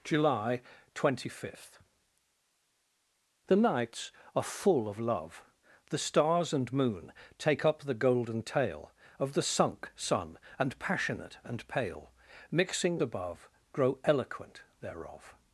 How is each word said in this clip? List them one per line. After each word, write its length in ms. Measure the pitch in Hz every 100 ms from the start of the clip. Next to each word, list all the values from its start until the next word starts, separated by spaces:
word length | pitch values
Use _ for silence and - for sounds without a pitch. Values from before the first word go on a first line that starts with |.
July 580 | - 156 151 117 113 123 - - _
Twenty 340 | - 147 123 -
Fifth 480 | - - - - - _ _ _ _ _ _ _ _ _ _ _ _ _ _ _ _
The 100 | -
nights 560 | 190 226 135 117 - - - -
are 80 | 127
full 460 | - - 202 151 107
of 100 | 104
love; 460 | 117 104 80 - - _ _ - _
The 80 | 147
stars 540 | - 170 151 175 160
and 200 | 147 123
moon 400 | 135 127 92 - - - -
take 260 | 156 147
up 180 | 156 151
the 120 | 143
golden 480 | 113 131 123 113 113
tale 520 | - 147 117 76 - _ - -
Of 140 | 139
the 100 | 143
sunk 480 | - - 147 - -
sun, 440 | - - 117 80 - - -
and 220 | 127 -
passionate 580 | - 185 - 123 - -
and 240 | - 120 -
pale, 420 | - 104 76 - _ - - -
Mixing 480 | 151 185 - 180 170
above, 500 | 139 101 90 85 - _ _
Grow 260 | - 131 131
eloquent 580 | - 143 104 - - - - _
thereof. 560 | 101 85 76 73 - - _